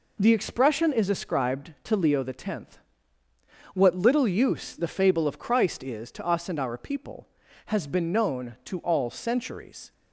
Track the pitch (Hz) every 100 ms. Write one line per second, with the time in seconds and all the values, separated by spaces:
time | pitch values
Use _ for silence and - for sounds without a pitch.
0 | _ - 208 220 - - 277 - 320 240
1 | 190 202 - 147 127 139 156 - - 208
2 | 160 143 127 123 202 135 - - _ _
3 | _ _ _ _ _ - - 185 190 180
4 | 196 285 240 180 247 151 - - 170 -
5 | 190 165 151 - - 247 190 - 135 110
6 | 117 - 175 170 - 156 131 120 - 277
7 | - 104 - _ _ - - 214 143 180
8 | 165 196 202 127 123 117 - 185 - 160
9 | 120 - 233 247 - 92 52 - - _
10 | _